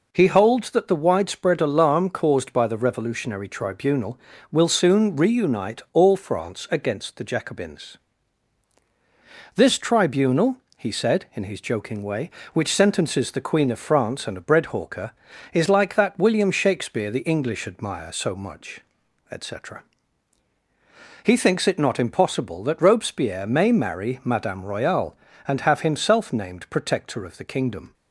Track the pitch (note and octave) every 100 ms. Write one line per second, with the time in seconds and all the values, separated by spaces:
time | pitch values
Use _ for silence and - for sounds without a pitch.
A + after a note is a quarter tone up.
0 | _ - F3+ F#3+ A3 B3 - A#3 - E3+
1 | D#3+ F#3 G3+ - F#3 F3 D3+ D3 D#3+ D#3
2 | F#3+ - D#3+ C#3 - B2+ A#2 A2 B2 A#2
3 | A2+ A#2 B2+ G2+ G2+ - G2+ G2 C#3 C#3+
4 | G2+ B2 - - - D3 E3 - F3+ G3+
5 | A3 C#3+ F#3 A#3+ F3+ A2 F#2+ A#2 - D3+
6 | F#3+ F#3+ - F#2+ E2 F#2 - D#3+ C3+ G2
7 | - - G#2 A#2+ - G#2+ E2 C#2+ - -
8 | _ _ _ _ _ _ _ _ _ _
9 | _ _ _ - - - C4 - - A#3
10 | E3+ C3+ C3+ C3 B3 B3+ _ _ A2+ -
11 | A#2 F3 - - G2 G2+ - A2+ - G#2+
12 | G2+ G#2 E3 - - E3 D#3 - G3+ -
13 | D#3+ - A#2 C3 - D#3+ C#3 A2 - D3+
14 | A2 C3+ - F#2 - D#3+ - G#2 E2 -
15 | G#2+ _ _ - - F3 D#3+ G3 G3 -
16 | G3 - G#3 A3 G3 - G3 F#3 - A2+
17 | G#2 B2 - D#3+ B2+ G2+ - F#2 G#2 F2
18 | D#2+ - A#2 F#2+ G2 D2+ - - _ _
19 | _ _ _ - - D#2+ - - _ _
20 | _ _ _ _ _ _ _ _ _ _
21 | - - - A#3+ A3 F3+ - F3+ C#3+ -
22 | A#2+ - F#3 - G#2 E2+ A#2 E3 E3+ A3+
23 | - - A#2 F#2 G2+ C#3 G#3+ A3+ G#2 E2+
24 | G#2+ B2+ B2 A#2 G#2 F#2+ F#2+ G2+ C#3+ E3+
25 | E2 _ _ - - C#3 - D3 D#3+ D3
26 | - A3+ - A2+ F#2 F2+ - D3 - A#2
27 | - A#2 F2+ - - C3+ C3 F2 D2+ _
28 | _